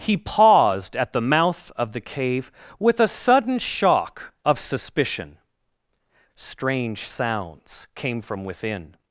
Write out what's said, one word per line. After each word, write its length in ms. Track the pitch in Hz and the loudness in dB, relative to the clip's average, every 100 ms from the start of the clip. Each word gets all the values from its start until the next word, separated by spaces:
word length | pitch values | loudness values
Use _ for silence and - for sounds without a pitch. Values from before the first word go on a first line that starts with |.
He 160 | - 202 | 0 -2
paused 760 | - - 220 190 117 95 92 | -2 4 8 8 6 0 -4
at 180 | 120 127 | -4 -2
the 80 | 120 | -2
mouth 500 | 117 156 175 165 - | 2 2 2 -2 -12
of 160 | - 117 | -6 -4
the 100 | 110 | -6
cave 500 | - 143 127 127 - _ - - | -10 -4 -2 -4 -6 _ -20 0
with 200 | 226 233 | 0 2
a 80 | 220 | 0
sudden 520 | - - 262 226 254 | 2 4 4 2 -4
shock 760 | - - 196 131 82 - - _ | -4 0 2 2 0 -12 -20 _
of 140 | 147 143 | 0 0
suspicion. 800 | - 131 - - 127 - 73 76 _ _ _ _ _ _ _ _ _ | -2 -6 -4 -2 -2 -4 -10 -16 _ _ _ _ _ _ _ _ _
Strange 720 | - - - 131 131 117 104 - | -16 -14 -4 -2 -2 -4 -6 -10
sounds 800 | - 120 110 87 73 - - - | -4 -2 -2 -6 -14 -16 -16 -16
came 260 | - 135 117 | -8 -6 -6
from 240 | 104 98 | -6 -8
within. 520 | 95 90 110 101 78 _ _ | -8 -6 -6 -6 -10 _ _